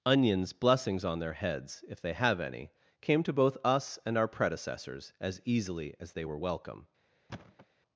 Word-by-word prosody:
Onions 115 -9 +5
blessings 125 -7 +3
on 85 0 -1
their 80 -1 -4
heads, 70 -3 -5
if - - -13
they - - -3
have - - +3
any 65 -2 -7 0.3
came 155 +1 +4
to 170 0 -1
both 135 -1 +4
us 135 +2 +2
and 115 +1 -1
our 110 0 +4
predecessors 105 -9 -4
as 95 0 -5
easily 95 - -2
as - - -14
they 80 - -6
were 80 -2 -6
welcome. - - -6
105 Hz, 165 wpm, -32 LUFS, 80-130 Hz, 0.3 s, Onions